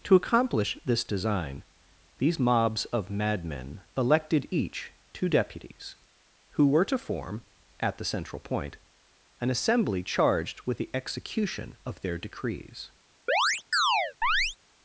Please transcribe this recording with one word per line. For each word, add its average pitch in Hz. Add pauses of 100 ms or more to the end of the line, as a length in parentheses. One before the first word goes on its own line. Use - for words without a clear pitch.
To -
accomplish 180
this 120
design, 92 (540)
these 156
mobs 117
of 98
madmen 82 (140)
elected 143
each - (200)
two -
deputies, - (560)
who 143
were 156
to 262
form, 90 (360)
at 107
the -
central -
point, 80 (640)
an 123
assembly 131
charged 101
with 123
the -
execution -
of -
their 87
decrees. - (1900)